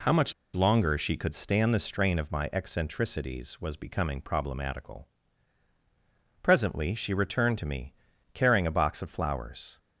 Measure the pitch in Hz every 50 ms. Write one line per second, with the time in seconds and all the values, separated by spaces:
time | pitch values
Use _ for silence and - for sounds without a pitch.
0 | - 131 156 170 143 - - _ _ _ - 92 92 101 113 117 92 78 76 73
1 | - - 80 78 - 78 73 - - - 101 104 110 113 117 101 - - - -
2 | 98 95 87 82 76 - - 73 73 - - 95 - - - 85 80 73 - -
3 | 117 - - 82 71 67 64 62 60 - - - - 80 73 - - - - -
4 | 87 78 69 69 - - 82 76 69 69 65 67 69 69 65 62 - - - -
5 | - _ _ _ _ _ _ _ _ _ _ _ _ _ _ _ _ _ _ _
6 | _ _ _ _ _ _ _ _ - - 185 135 110 92 - - 78 85 107 -
7 | - - 98 92 101 - - - 117 120 117 110 - 73 71 65 62 69 _ _
8 | _ _ _ _ _ _ _ - 135 127 120 101 90 85 80 87 78 76 - -
9 | 95 82 - - 87 76 71 64 58 57 62 - - - - _ _ _ _ _